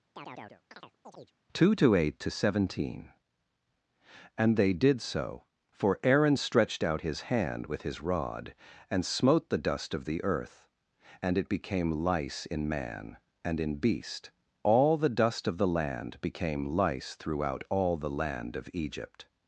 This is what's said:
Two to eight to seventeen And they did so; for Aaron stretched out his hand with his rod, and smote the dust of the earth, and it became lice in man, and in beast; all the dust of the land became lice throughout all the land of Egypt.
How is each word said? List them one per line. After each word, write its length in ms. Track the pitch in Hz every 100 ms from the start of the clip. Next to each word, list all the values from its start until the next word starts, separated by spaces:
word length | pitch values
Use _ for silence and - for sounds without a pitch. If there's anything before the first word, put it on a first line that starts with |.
| _ - 147 131 107 90 _ 185 147 _ 220 175 127 _ _
Two 220 | - 180
to 220 | 220 135 95
eight 220 | 76 -
to 100 | -
seventeen 800 | - 110 98 92 - 69 57 - _ _ _ _ _ _ _ _ _ _ - - -
And 180 | 113
they 180 | 110 98
did 280 | 90 135 127
so; 420 | - 80 58 62 _ _ _
for 260 | _ 104 92
Aaron 340 | 131 139 151
stretched 480 | 139 - 120 107 -
out 180 | 90 78
his 200 | 82 71
hand 440 | - 123 80 60
with 160 | 58 73
his 200 | 80 65
rod, 520 | 80 90 64 57 60 - - - -
and 140 | 92
smote 440 | 87 - 127 160 -
the 80 | 92
dust 380 | 76 73 -
of 100 | 76
the 180 | 67 82
earth, 440 | 98 76 60 - _ _ _ _ - -
and 160 | 92 92
it 100 | -
became 540 | 95 - 95 82 78
lice 420 | 87 87 67 -
in 240 | - 78 76
man, 480 | 76 62 50 55 - _ _
and 160 | 90 80
in 180 | 78 73
beast; 520 | 117 87 - - - _ _ _
all 340 | 104 117 147
the 140 | 160 151
dust 380 | 113 113 - -
of 100 | 85
the 100 | 95
land 540 | 82 73 62 60 -
became 480 | 87 - 85 73 71
lice 460 | 82 92 65 -
throughout 480 | - 82 76 73 65 -
all 260 | 98 92 82
the 140 | 73
land 440 | 71 78 64 58
of 140 | 69 -
Egypt. 540 | 90 73 - 57 - - _